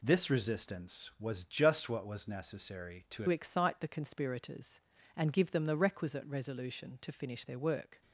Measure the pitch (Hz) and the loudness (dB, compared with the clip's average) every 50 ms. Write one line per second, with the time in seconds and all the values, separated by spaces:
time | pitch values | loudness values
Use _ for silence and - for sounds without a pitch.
0 | 113 120 170 180 - - 139 123 101 113 110 - - - 101 90 90 90 - - | 6 6 4 4 6 2 2 2 4 2 0 -2 -2 -6 -6 -8 -8 -10 -10 -12
1 | - - - _ 104 113 110 90 90 _ - - 147 156 151 - - - 117 110 | -12 -14 -12 _ -4 -4 -4 -4 -8 _ 2 8 8 8 8 6 -2 -2 -2 -2
2 | 92 104 107 104 - - 104 98 95 - - 98 - - 98 92 87 87 87 90 | -2 -4 -8 -6 -6 -6 -6 -6 -6 -8 -8 -8 -6 -6 -6 -8 -8 -8 -10 -14
3 | - _ - - 107 180 170 151 - - - 180 175 175 - _ - 151 - 160 | -14 _ -8 -2 2 2 2 2 -2 -2 0 2 2 2 2 _ -6 -6 -4 -6
4 | 151 - - - 147 131 127 120 - - - - - - - - _ _ _ - | -6 -6 -4 -4 -2 -2 -2 -4 -6 -10 -10 -12 -12 -14 -16 -18 _ _ _ -20
5 | - - _ - 160 156 135 190 185 - - 165 156 156 151 151 185 196 - - | -20 -12 _ 2 2 4 6 4 4 4 4 2 2 2 4 4 4 2 2 0
6 | - 147 - 139 - 147 143 139 123 - 135 123 127 127 - - - - 127 127 | -4 -2 -2 -4 -6 -4 -4 -4 -4 -4 -6 -4 -6 -6 -6 -8 -10 -12 -12 -10
7 | - - - - 147 127 120 120 - - 127 123 139 160 151 - - - - - | -10 -10 -8 -6 -6 -6 -6 -8 -6 -8 -6 0 0 0 0 0 -4 -12 -20 -20
8 | _ _ | _ _